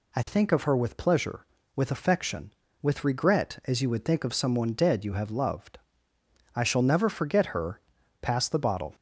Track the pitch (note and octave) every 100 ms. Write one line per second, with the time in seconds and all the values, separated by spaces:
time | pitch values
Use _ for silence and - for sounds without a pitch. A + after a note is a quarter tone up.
0 | _ - - G#3 G#3 D3 - C3 A#2+ -
1 | - E3+ - - _ _ _ - C3+ C3+
2 | - F3+ - F2 F#2+ _ _ _ C#3+ C#3
3 | C#3+ C3 E3 G3 - - - B2 C3 A2+
4 | - D#3+ B2+ - C3 A#2+ A#2 A2+ E3+ A#2
5 | G#2 G2 G#2+ A2 B2+ E2+ - - _ _
6 | _ _ _ _ _ - A#2+ B2+ B2+ E3
7 | A3 - D3 G3+ - F2 E2 - _ _
8 | _ _ - B2 - D#3 B2 F#2 - -